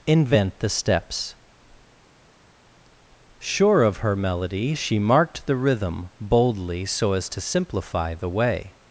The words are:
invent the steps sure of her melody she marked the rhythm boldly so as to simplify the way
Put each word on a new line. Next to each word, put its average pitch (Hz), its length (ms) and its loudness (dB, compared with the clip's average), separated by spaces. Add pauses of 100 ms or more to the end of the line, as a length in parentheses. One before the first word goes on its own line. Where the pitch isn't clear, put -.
invent 117 540 2
the 110 80 0
steps - 680 -2 (2000)
sure 196 460 2
of 104 140 2
her 104 180 0
melody 95 580 -2
she 113 240 -2
marked 123 480 2
the 139 100 0
rhythm 104 540 -2 (100)
boldly 101 640 0
so 98 280 -2
as 95 180 -2
to - 140 -10
simplify 90 720 -4
the 87 160 -6
way 95 420 -2 (180)